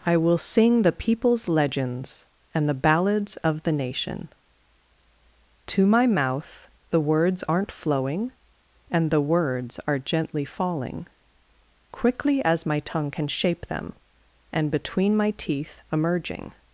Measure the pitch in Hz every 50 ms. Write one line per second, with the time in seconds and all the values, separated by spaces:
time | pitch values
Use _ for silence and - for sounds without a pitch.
0 | - 170 175 170 160 170 170 165 - - - 226 220 233 240 233 202 175 - -
1 | - - 226 226 - 240 240 226 - - 165 156 147 143 131 139 131 123 123 127
2 | 131 - - - - _ _ _ _ _ _ 160 147 147 143 131 131 156 156 165
3 | 185 202 208 214 208 - - - - 160 151 156 _ 170 156 143 131 127 131 -
4 | - - - - - - _ _ _ _ _ _ _ _ _ _ _ _ _ _
5 | _ _ _ _ _ _ _ _ _ _ _ _ _ - - - 190 202 214 233
6 | 254 247 208 156 135 131 127 143 - - - - - _ _ _ _ _ - 165
7 | 151 147 156 156 165 185 190 180 - - 160 185 202 - - - - 156 143 135
8 | 131 135 147 185 226 254 _ _ _ _ _ _ _ _ _ _ _ _ 160 165
9 | 165 151 165 151 143 143 165 175 170 139 127 123 127 120 - - - - 147 135
10 | 135 - - 160 160 - - 151 143 - - - 185 180 175 147 123 - - -
11 | 180 - _ _ _ _ _ _ _ _ _ _ _ _ _ _ _ _ - -
12 | - 233 254 - - 285 277 269 - 160 165 165 - 156 151 151 - - - 160
13 | 147 143 - - 151 147 - - - 180 170 - - - - - - - - _
14 | _ _ _ _ _ _ _ _ _ _ - 160 156 147 147 143 - - - 190
15 | 185 202 214 214 208 214 208 - - - 151 139 151 - - - _ _ - 156
16 | 156 170 175 175 - - - - - - - _ _ _